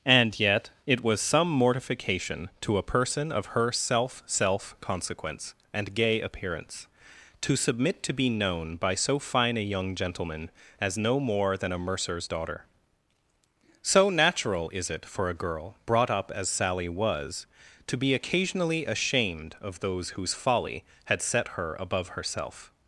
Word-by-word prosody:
And 120 Hz, -6 st, +8 dB
yet 100 Hz, -2 st, +4 dB
it 125 Hz, -4 st, +3 dB
was 110 Hz, -3 st, +2 dB
some 165 Hz, +4 st, +4 dB
mortification 125 Hz, -, 0 dB
to -, -, +1 dB
a -, -, 0 dB
person 140 Hz, +5 st, 0 dB
of -, -, -2 dB
her 115 Hz, -1 st, +1 dB
self 120 Hz, +1 st, +1 dB
self -, -, 0 dB
consequence, -, -, -6 dB, 0.2 s
and 105 Hz, -1 st, -4 dB
gay 110 Hz, 0 st, +3 dB
appearance, -, -, -7 dB, 0.5 s
to 145 Hz, -, +2 dB
submit 145 Hz, -, +1 dB
to -, -, -1 dB
be 130 Hz, -1 st, +2 dB
known 90 Hz, -8 st, -1 dB
by 95 Hz, +2 st, 0 dB
so 135 Hz, +9 st, +2 dB
fine 120 Hz, -4 st, +2 dB
a 105 Hz, -2 st, -2 dB
young 95 Hz, -2 st, -3 dB
gentleman 85 Hz, -3 st, -5 dB, 0.3 s
as 100 Hz, -1 st, 0 dB
no 115 Hz, +5 st, +2 dB
more 100 Hz, -7 st, +1 dB
than 95 Hz, -1 st, -3 dB
a 90 Hz, -, -3 dB
mercer's 90 Hz, -1 st, -3 dB
daughter. 80 Hz, 0 st, -6 dB, 1.2 s
So 195 Hz, +1 st, +7 dB
natural 155 Hz, -, +3 dB
is 95 Hz, -3 st, -3 dB
it -, -, -6 dB
for 90 Hz, -, -3 dB
a 90 Hz, -, -4 dB
girl 80 Hz, -2 st, -7 dB
brought 115 Hz, +1 st, +3 dB
up 100 Hz, -, -1 dB
as 95 Hz, -3 st, -2 dB
Sally 90 Hz, -2 st, 0 dB
was, 85 Hz, -4 st, -3 dB, 0.4 s
to -, -, -2 dB
be 135 Hz, +1 st, +3 dB
occasionally 170 Hz, +1 st, 0 dB
ashamed 85 Hz, -, 0 dB
of 95 Hz, -4 st, -10 dB
those 90 Hz, -3 st, -3 dB
whose 90 Hz, -3 st, -2 dB
folly -, -, 0 dB, 0.2 s
had -, -, +2 dB
set -, -, +1 dB
her -, -, -5 dB
above -, -, -3 dB
herself. -, -, -6 dB
105 Hz, 155 wpm, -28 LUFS, 90-130 Hz, 1.2 s, And